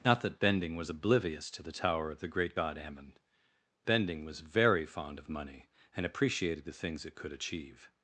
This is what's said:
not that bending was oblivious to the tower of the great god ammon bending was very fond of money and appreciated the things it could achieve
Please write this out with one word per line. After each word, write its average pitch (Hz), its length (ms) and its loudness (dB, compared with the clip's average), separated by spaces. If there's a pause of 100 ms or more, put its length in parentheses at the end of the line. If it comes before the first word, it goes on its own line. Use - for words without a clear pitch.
not 120 180 6
that 98 180 -4
bending 92 360 4
was 82 160 -4
oblivious 85 600 0
to - 100 -12
the 80 120 -10
tower 82 360 0
of 73 120 -10
the 87 80 -6
great 87 260 0
god 80 240 -2
ammon 71 400 -14 (680)
bending 87 400 2
was 76 140 -10
very 92 440 4
fond 73 340 -8
of - 120 -14
money 69 380 -8 (300)
and 90 80 0
appreciated 85 600 0
the 82 80 -10
things 80 320 -6
it 80 100 -12
could 80 160 -8
achieve 69 580 -8 (160)